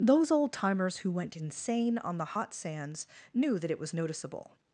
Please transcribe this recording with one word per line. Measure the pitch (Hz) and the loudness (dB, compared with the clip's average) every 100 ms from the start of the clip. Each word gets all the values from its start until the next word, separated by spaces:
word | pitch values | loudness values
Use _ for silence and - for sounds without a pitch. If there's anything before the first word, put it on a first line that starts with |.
Those | 240 302 311 | 8 6 6
old | 302 285 | 4 2
timers | - 196 196 185 - | 0 0 2 0 -2
who | 190 | -4
went | 175 170 165 | -2 -4 -6
insane | 156 - - 233 233 233 | -8 -6 -4 0 0 0
on | - 175 | -4 -4
the | 156 | -4
hot | 208 - | -4 -6
sands | - 165 156 143 156 - - - | -8 -8 -6 -8 -10 -14 -18 -4
knew | 233 294 196 | 0 2 2
that | 165 | 0
it | 156 | -2
was | 151 | -2
noticeable. | 165 165 156 143 - - _ _ | -2 -2 -4 -8 -10 -12 _ _